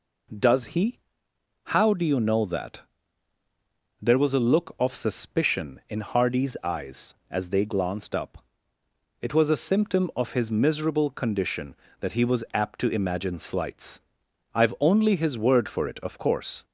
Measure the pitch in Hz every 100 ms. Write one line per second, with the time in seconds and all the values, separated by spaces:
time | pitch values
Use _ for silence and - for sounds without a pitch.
0 | _ _ _ 107 120 131 - 170 220 -
1 | _ _ _ _ _ _ - 175 220 190
2 | 165 139 110 110 101 80 53 - _ _
3 | _ _ _ _ _ _ _ _ _ _
4 | 110 131 139 131 120 156 - - 127 -
5 | 110 - - - 156 - 76 65 _ 107
6 | 104 120 123 127 135 - 87 82 69 67
7 | - - _ 92 90 98 104 101 90 104
8 | - 90 73 - _ _ _ _ _ _
9 | _ _ 120 151 151 156 - 196 208 190
10 | 185 - 123 127 113 107 143 151 156 151
11 | 147 - 120 101 90 - 73 - _ _
12 | 95 117 120 123 113 104 107 - 123 104
13 | 95 90 92 87 - 92 78 - - -
14 | _ _ _ _ _ 113 117 - 151 208
15 | 214 180 156 123 113 131 107 - 73 -
16 | 92 - 139 80 - - _